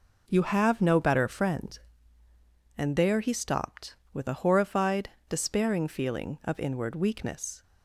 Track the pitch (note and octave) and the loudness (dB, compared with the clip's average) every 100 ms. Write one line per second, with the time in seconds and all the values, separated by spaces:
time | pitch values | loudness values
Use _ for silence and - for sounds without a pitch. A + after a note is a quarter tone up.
0 | _ _ _ F3+ F3+ G3+ A3 A3+ E3+ E3 | _ _ _ 2 4 2 2 4 4 4
1 | D#3 C3 A#2+ - G3 D3 - - - _ | 4 2 0 0 -2 -2 -8 -16 -20 _
2 | _ _ _ _ _ _ _ - C#3+ D3 | _ _ _ _ _ _ _ -4 -2 2
3 | F3+ G#3+ A3 A#3 - C3+ - - - - | 2 2 -2 -4 -2 -4 -4 -12 -18 -20
4 | _ - C3 B2+ F3+ F#3+ G3+ G3 F#3+ G3 | _ -8 -6 -2 2 4 2 0 0 -2
5 | G3 _ _ D#3+ - G#3 A3+ F#3+ D#3 - | -6 _ _ -6 -2 0 0 0 -2 -2
6 | B2+ A2 - D3+ - D#3+ C#3+ B2+ A#2 D#3 | -4 -4 -6 -8 -6 -4 -4 -2 -4 -2
7 | G3+ A3 - - - - _ _ | -2 -2 -8 -8 -12 -12 _ _